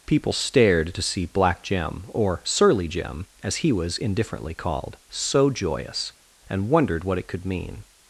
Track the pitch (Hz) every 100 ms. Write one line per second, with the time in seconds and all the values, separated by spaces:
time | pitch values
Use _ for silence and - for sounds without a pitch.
0 | - 151 - - - 135 110 85 80 90
1 | - - 85 98 92 90 - 95 80 -
2 | 95 - 98 85 - - 202 117 82 82
3 | - 67 95 _ 101 - 170 101 85 -
4 | 110 95 107 57 57 - 87 71 - -
5 | _ - - 139 139 127 87 64 62 -
6 | - _ _ _ - 98 104 165 117 82
7 | 92 92 - 90 95 92 82 95 - _